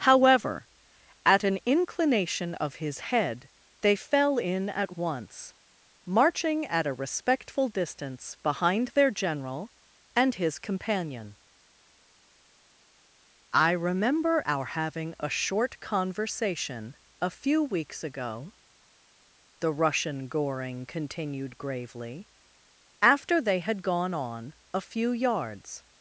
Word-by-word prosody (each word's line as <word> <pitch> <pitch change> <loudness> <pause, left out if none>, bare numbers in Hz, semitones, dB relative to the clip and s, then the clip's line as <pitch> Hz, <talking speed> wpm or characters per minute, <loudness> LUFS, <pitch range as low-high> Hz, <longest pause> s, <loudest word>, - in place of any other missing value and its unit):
However, 260 -1 +6 0.6
at 195 +2 +8
an 195 -1 +2
inclination 250 - +1
of 150 0 -5
his 150 - -5
head 135 - 0 0.3
they 205 -1 +6
fell 285 +6 +2
in 190 -2 -1
at 200 -3 -3
once, 155 - -6 0.5
marching 310 - +3
at 165 - 0
a 140 - -1
respectful 255 - -1
distance 150 - -6
behind 175 - +1
their 280 -1 +5
general 155 - -4 0.4
and 255 +2 +5
his 165 -8 -1
companion. 165 - -4 2.2
"I 165 +2 +6
remember 240 - +1
our 140 -3 -1
having 160 0 -4
a 150 - -3
short 220 - 0
conversation 185 - -3 0.2
a 180 - +1
few 285 - +1
weeks 180 - -4
ago," 135 - -8 1.0
the 160 -2 +1
Russian 150 -3 0
goring 130 -3 -4
continued 140 -2 -7
gravely, 125 - -9 0.7
after 330 +4 +6
they 195 - +1
had 200 0 -3
gone 180 0 0
on 125 -2 -7 0.2
a 190 - +1
few 230 +5 -2
yards. 205 - -3
175 Hz, 110 wpm, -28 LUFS, 140-225 Hz, 2.2 s, at